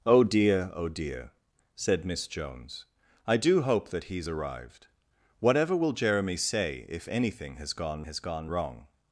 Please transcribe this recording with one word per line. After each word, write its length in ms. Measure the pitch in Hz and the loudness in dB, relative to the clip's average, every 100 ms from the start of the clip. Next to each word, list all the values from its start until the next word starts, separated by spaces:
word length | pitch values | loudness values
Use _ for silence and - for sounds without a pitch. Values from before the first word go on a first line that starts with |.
"Oh 180 | 117 127 | 8 8
dear! 480 | 110 107 104 95 90 | 8 6 6 4 0
Oh 160 | 82 85 | -6 -6
dear!" 420 | 78 76 64 64 _ _ _ _ | -4 -6 -6 -12 _ _ _ _
said 300 | - - 92 | -6 0 0
Miss 220 | 90 85 - | 0 -6 -6
Jones. 580 | 87 71 64 58 - - _ _ _ - | -8 -8 -10 -16 -18 -18 _ _ _ 0
"I 100 | 113 | 2
do 240 | 147 185 | 4 4
hope 280 | 135 110 - | 4 0 0
that 160 | 87 | -8
he's 240 | - 92 80 | -6 -6 -4
arrived. 600 | 80 71 62 60 - _ _ _ _ _ _ | -4 -6 -8 -14 -20 _ _ _ _ _ _
Whatever 360 | 117 135 160 | 2 4 2
will 180 | 185 160 | 0 0
Jeremy 440 | 120 113 101 98 90 | 0 2 2 0 -2
say 480 | - 110 85 65 53 | -2 -2 -2 -6 -10
if 200 | 85 - | -10 -6
anything 480 | 113 120 - 71 67 | -2 -2 -4 -12 -10
has 160 | 73 | -10
gone 320 | - 80 76 | -6 -6 -6
has 160 | 76 76 | -8 -10
gone 300 | 90 80 80 | -8 -8 -4
wrong?" 380 | 87 73 58 - _ _ | -4 -4 -10 -20 _ _